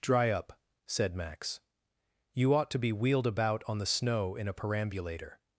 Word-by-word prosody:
"Dry 120 -3 +4
up," 105 - -4 0.3
said 90 - 0
Max. 80 -3 -5 0.7
"You 130 +3 +5
ought 150 -1 +2
to 135 - 0
be 120 -2 +1
wheeled 125 +4 +3
about 110 -1 +1
on 105 -2 -2
the 100 - -3
snow 110 -5 +2
in 105 -2 -5
a 95 - -4
perambulator." 100 -6 -4
110 Hz, 170 wpm, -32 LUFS, 100-125 Hz, 0.7 s, You